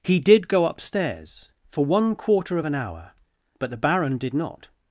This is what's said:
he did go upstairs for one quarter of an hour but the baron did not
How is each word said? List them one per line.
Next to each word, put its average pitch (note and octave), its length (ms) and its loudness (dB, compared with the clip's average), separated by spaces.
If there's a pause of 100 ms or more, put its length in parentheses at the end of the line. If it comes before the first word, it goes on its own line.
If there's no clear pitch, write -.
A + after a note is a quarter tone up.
he F3+ 160 2
did G3 280 6
go F3+ 180 2
upstairs B2+ 840 -6 (160)
for C#3+ 180 -2
one G#3+ 300 0
quarter F#3 420 0
of D#3+ 80 -2
an D3+ 100 -4
hour F2+ 380 -8 (460)
but B2 120 -4
the A#2+ 80 -10
baron C#3+ 400 0
did B2+ 160 -6
not D3+ 340 -6 (220)